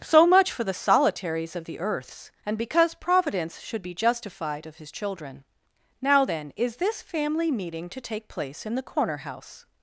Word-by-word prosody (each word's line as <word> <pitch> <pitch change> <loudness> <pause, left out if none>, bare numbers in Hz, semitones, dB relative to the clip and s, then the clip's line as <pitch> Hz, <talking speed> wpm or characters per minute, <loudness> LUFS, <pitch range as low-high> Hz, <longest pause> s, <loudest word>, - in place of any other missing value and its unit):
So 320 +1 +9
much 370 +2 +7
for 235 - -3
the 190 -3 -2
solitaries 180 - +2
of 170 -2 -6
the 165 - -9
earths, 175 -8 -5
and 210 +1 -2
because 330 +9 +3
Providence 300 - +1
should 225 -3 -6
be 180 -1 -8
justified 185 -8 -2
of 160 -1 -14
his 155 -1 -13
children. 155 -10 -7 0.6
Now, 275 0 +6
then 150 - -3
is 240 0 -2
this 425 +4 -1
family 320 -2 -1
meeting 175 - -4
to 260 +9 -9
take 220 -2 -7
place 140 +7 -7
in 215 +2 -3
the 260 - -2
corner - - -1
house?" - - -12
215 Hz, 185 wpm, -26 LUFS, -, 0.6 s, So